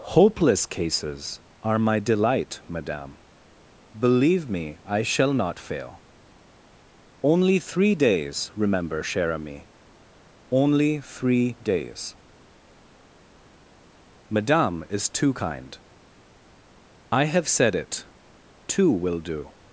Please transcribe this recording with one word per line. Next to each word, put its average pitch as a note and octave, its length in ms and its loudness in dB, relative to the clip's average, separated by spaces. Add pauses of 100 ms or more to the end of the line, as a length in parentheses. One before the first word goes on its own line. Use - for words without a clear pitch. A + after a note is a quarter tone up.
"Hopeless D#3+ 600 4
cases D2+ 760 -6 (220)
are A2 160 0
my A2 200 2
delight, G#2+ 680 0
madame. D2 520 -10 (800)
Believe C3 520 2
me, E2 340 -6
I G#2 200 -2
shall C#3 300 0
not F#2 240 -2
fail." C2 460 -12 (1200)
"Only F3+ 360 4
three G3+ 360 2
days, F#2 600 0
remember, F2+ 480 0
cher F2 280 -2
ami D2+ 380 -10 (840)
only D3 480 2
three B2 540 0
days!" D2+ 640 -4 (2000)
"Madame G#2+ 600 0
is G2+ 180 -4
too C#3+ 260 0
kind. C#2 460 -8 (1400)
I C3+ 120 2
have D#3+ 220 0
said A2 280 2
it: - 320 -6 (600)
two F#3 240 2
will F2 300 -2
do. D#2 320 -8 (200)